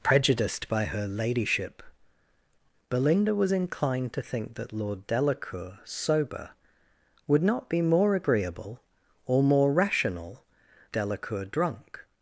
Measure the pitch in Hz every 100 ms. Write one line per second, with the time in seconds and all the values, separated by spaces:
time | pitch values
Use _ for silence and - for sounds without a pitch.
0 | - 139 139 120 101 - - 110 104 107
1 | 101 101 113 120 104 - 92 - - _
2 | _ _ _ _ _ _ _ _ _ 127
3 | 139 185 208 208 196 190 180 - 143 127
4 | 127 - - 120 110 117 110 110 104 98
5 | - 117 147 127 - 90 90 101 - -
6 | - 156 143 - - _ _ _ _ _
7 | _ _ - 147 185 254 - 170 165 165
8 | 208 190 165 113 90 85 90 120 _ _
9 | _ _ - 127 139 143 139 147 202 -
10 | 110 90 85 113 _ _ _ - _ 110
11 | 101 104 - 101 98 151 170 101 - -
12 | - _